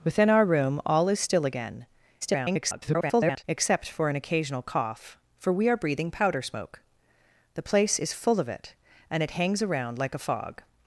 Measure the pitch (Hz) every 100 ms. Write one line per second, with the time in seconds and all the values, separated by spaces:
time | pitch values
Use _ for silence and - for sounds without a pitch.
0 | 165 180 214 220 208 156 135 143 - 156
1 | 180 202 - 180 143 127 113 98 123 _
2 | _ _ - 147 127 185 - - - 156
3 | 151 233 - 135 - 165 - 190 - -
4 | 156 143 - 165 143 135 - 156 113 110
5 | - - _ _ 185 180 226 240 156 143
6 | 165 - 202 147 - 117 82 - _ _
7 | _ _ _ _ _ - - 202 208 -
8 | - - - 214 123 101 - _ _ -
9 | _ 160 156 - 180 202 208 147 120 120
10 | 135 147 - 117 - - _ _